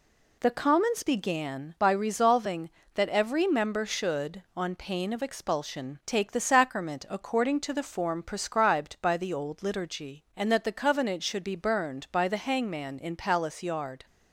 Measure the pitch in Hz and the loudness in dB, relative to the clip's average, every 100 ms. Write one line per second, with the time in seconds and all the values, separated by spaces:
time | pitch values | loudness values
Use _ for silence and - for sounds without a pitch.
0 | _ _ _ _ 240 240 285 311 453 466 | _ _ _ _ -2 2 4 4 4 0
1 | - 240 190 160 147 135 147 - 202 196 | 0 0 0 -2 -4 -6 -10 2 4 4
2 | 214 202 226 240 214 170 165 _ _ - | 0 4 6 6 2 -6 -8 _ _ -2
3 | 202 208 220 294 381 262 214 214 214 - | 2 2 2 2 2 4 2 -2 -2 -2
4 | 196 147 147 185 _ - 180 180 - 180 | 0 0 -4 -8 _ -4 -4 -4 -6 -4
5 | 185 226 269 - - 156 147 156 131 147 | -2 -4 -6 -6 -2 -2 -2 -8 -10 -10
6 | - 226 202 240 - 254 254 208 165 143 | -2 0 0 -2 4 6 6 0 -6 -8
7 | - 190 - 226 247 285 294 277 277 - | -8 -10 0 2 2 2 -2 -4 -4 -2
8 | 170 165 - 202 - 226 220 160 147 - | -2 -2 -6 -8 -2 4 4 4 -2 -2
9 | 180 170 185 147 147 151 196 208 175 - | 0 0 -2 -4 -4 -4 -4 -4 -6 -8
10 | 143 143 _ - 208 226 220 208 277 285 | -12 -14 _ -4 2 2 2 0 2 2
11 | 240 180 - 208 185 185 214 220 156 135 | 0 0 -2 -4 -4 -2 0 0 -2 -6
12 | - 180 185 202 262 262 226 156 139 135 | -2 0 0 0 0 0 0 -4 -6 -6
13 | 165 170 202 180 160 - 175 160 139 131 | -8 -6 0 0 0 -4 -4 -4 -6 -10
14 | - _ _ | -20 _ _